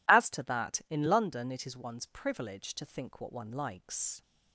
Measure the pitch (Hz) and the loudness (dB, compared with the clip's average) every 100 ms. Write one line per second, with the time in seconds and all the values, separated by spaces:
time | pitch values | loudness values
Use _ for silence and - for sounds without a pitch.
0 | - 214 - - 135 120 110 - - 156 | 10 8 8 -6 -4 -2 -2 -6 -4 0
1 | 151 214 202 120 123 131 131 127 120 117 | 4 4 4 -4 -6 -6 -8 -10 -10 -10
2 | - - 277 - 113 196 - - 247 - | -12 -6 -6 -4 -6 -8 -10 -10 -8 -8
3 | 127 - - 120 110 131 139 90 - - | -10 -10 -10 -8 -8 -6 -6 -8 -10 -6
4 | - - _ _ _ | -6 -8 _ _ _